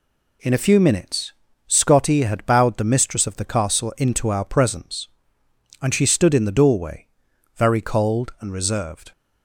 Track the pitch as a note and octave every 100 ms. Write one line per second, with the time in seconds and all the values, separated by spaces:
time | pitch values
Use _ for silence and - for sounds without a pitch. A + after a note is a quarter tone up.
0 | _ _ _ _ B2+ B2 - G3+ F3 G2
1 | - - - _ _ _ _ - - C#3+
2 | - D3 A#2 G#2 - A#2+ B2 G#2+ G#2+ C3
3 | - - - - G#2 A#2+ G2+ - A2+ -
4 | C3+ A#2 A2+ G2+ G2 - A#2+ F2+ - -
5 | - _ _ _ _ _ _ _ C3 -
6 | C3+ - F3 C#3+ G#2 G2 C#3+ G#2+ D#2+ -
7 | _ _ _ _ _ - A#2 A2+ - A2
8 | G#2+ A2+ A#2+ - G#2 F#2+ F#2 A2 E2 D#2
9 | - _ _ _